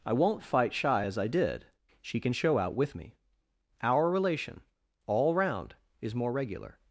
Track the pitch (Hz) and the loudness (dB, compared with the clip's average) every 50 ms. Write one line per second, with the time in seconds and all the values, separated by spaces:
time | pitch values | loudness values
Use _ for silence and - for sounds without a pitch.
0 | _ 117 117 127 160 208 220 - - - - 131 120 - - - - 143 127 104 | _ 0 2 2 2 2 0 -2 -4 0 2 2 2 2 -2 -2 0 0 2 2
1 | 101 101 101 110 98 113 131 180 160 82 62 58 - _ _ _ _ _ _ _ | 0 -2 -2 -2 -2 0 0 0 0 0 -2 -6 -10 _ _ _ _ _ _ _
2 | - - - 117 - 123 123 - - 160 151 110 92 90 71 123 143 139 - 85 | -12 -6 -6 -2 0 0 -2 2 2 2 2 2 0 0 0 -2 -2 -2 -2 -12
3 | 76 113 - _ _ _ _ _ _ _ _ _ _ _ _ _ - 120 127 143 | -14 -14 -18 _ _ _ _ _ _ _ _ _ _ _ _ _ 2 2 4 4
4 | 160 170 180 190 190 185 165 147 - - - - - _ _ _ _ _ _ _ | 4 2 2 2 2 0 0 -2 -4 -10 -12 -16 -20 _ _ _ _ _ _ _
5 | _ - 104 113 139 160 165 180 196 180 123 95 71 - - _ _ _ _ _ | _ 0 2 4 4 4 4 2 2 0 0 -4 -6 -10 -14 _ _ _ _ _
6 | - 113 110 120 120 120 120 139 135 110 92 - 52 - - _ _ _ | -8 -4 -2 -2 -2 -2 -2 -2 -4 -4 -6 -8 -10 -14 -18 _ _ _